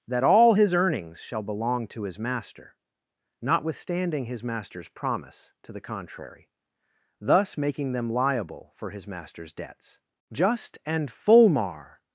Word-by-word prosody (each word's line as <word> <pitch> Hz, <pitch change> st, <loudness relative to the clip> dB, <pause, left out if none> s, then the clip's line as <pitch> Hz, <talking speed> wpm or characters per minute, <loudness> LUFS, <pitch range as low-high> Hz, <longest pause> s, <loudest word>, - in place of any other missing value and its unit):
That 125 Hz, +1 st, -2 dB
all 230 Hz, +8 st, +8 dB
his 205 Hz, -3 st, +4 dB
earnings 155 Hz, -, 0 dB
shall 110 Hz, -3 st, -7 dB
belong 115 Hz, +3 st, -3 dB
to 110 Hz, -, -9 dB
his 95 Hz, -1 st, -8 dB
master, 120 Hz, -1 st, -7 dB, 0.6 s
notwithstanding 160 Hz, -2 st, -2 dB
his 120 Hz, -1 st, -8 dB
master's 105 Hz, -7 st, -7 dB
promise -, -, -7 dB
to -, -, -16 dB
the -, -, -11 dB
contrary; -, -, -12 dB, 0.7 s
thus 170 Hz, -, +2 dB
making 145 Hz, -2 st, -3 dB
them 120 Hz, -2 st, -3 dB
liable 125 Hz, -, -2 dB
for -, -, -9 dB
his 100 Hz, -1 st, -13 dB
master's 85 Hz, -4 st, -12 dB
debts., -, -, -14 dB, 0.3 s
Just 215 Hz, +7 st, -1 dB
and 155 Hz, -2 st, -2 dB
fulmar! 125 Hz, -, +4 dB
125 Hz, 135 wpm, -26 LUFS, 105-160 Hz, 0.7 s, all